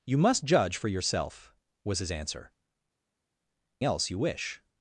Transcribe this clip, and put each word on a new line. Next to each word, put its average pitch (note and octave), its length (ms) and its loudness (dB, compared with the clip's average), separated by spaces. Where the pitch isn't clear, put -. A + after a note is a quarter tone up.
"You B2+ 140 0
must G3+ 280 4
judge B2 320 4
for - 100 -4
yourself," - 640 -2
was G2+ 160 0
his F2+ 100 -4
answer. D#2 420 -6
"Else G2 260 0
you F2 80 -4
wish?" - 440 -4